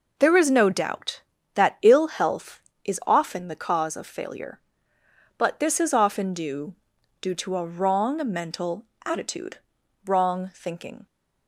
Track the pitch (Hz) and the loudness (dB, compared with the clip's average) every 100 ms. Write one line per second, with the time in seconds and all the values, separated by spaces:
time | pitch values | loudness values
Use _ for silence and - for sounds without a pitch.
0 | _ _ 294 370 294 262 202 185 156 - | _ _ 4 6 4 4 4 2 -4 -6
1 | - - _ _ _ - 190 - 208 269 | -10 -12 _ _ _ 2 2 6 8 8
2 | 320 - 262 143 - - _ _ - 180 | 4 -2 -2 -2 -10 -20 _ _ -8 -6
3 | - 220 208 180 180 156 - 170 160 - | 2 2 2 -10 -10 -10 -2 -2 -2 -6
4 | - - - - - - _ _ _ _ | -12 -10 -10 -10 -12 -14 _ _ _ _
5 | _ _ _ _ 233 - 311 311 330 240 | _ _ _ _ -2 0 -2 0 0 2
6 | 208 - 190 175 156 143 151 - _ _ | 2 0 -6 -4 -6 -6 -10 -14 _ _
7 | _ _ 185 175 - 185 170 170 190 196 | _ _ -6 -6 -6 -6 -6 -2 0 2
8 | 226 311 269 175 170 - 175 180 - _ | 0 -4 -4 -6 -8 -6 -6 -6 -10 _
9 | - 339 - - 52 - _ _ _ _ | -6 -6 -6 -10 -12 -14 _ _ _ _
10 | 190 190 185 185 185 - 175 170 - - | 0 2 2 -2 -8 -10 -10 -10 -14 -18
11 | - _ _ _ | -20 _ _ _